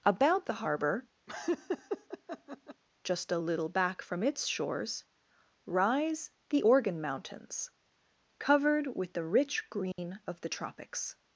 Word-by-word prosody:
About 290 Hz, -, +5 dB
the 225 Hz, -, -3 dB
harbor, 150 Hz, -, 0 dB, 2.0 s
just 180 Hz, -1 st, -1 dB
a 175 Hz, -, +3 dB
little 165 Hz, -1 st, -1 dB
back 185 Hz, 0 st, +1 dB
from 180 Hz, +2 st, -4 dB
its 285 Hz, +1 st, +1 dB
shores, -, -, -2 dB, 0.6 s
rise 285 Hz, -, +2 dB, 0.2 s
the 290 Hz, -1 st, +3 dB
Organ 215 Hz, -8 st, +6 dB
Mountains, 150 Hz, -, -5 dB, 0.7 s
covered 290 Hz, -1 st, +4 dB
with 185 Hz, -1 st, -4 dB
the 170 Hz, -2 st, -2 dB
rich 285 Hz, -, +2 dB
green 185 Hz, -2 st, -5 dB
of 170 Hz, -, -7 dB
the 165 Hz, -, -5 dB
tropics. -, -, -5 dB
195 Hz, 115 wpm, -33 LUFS, 175-285 Hz, 2.0 s, Organ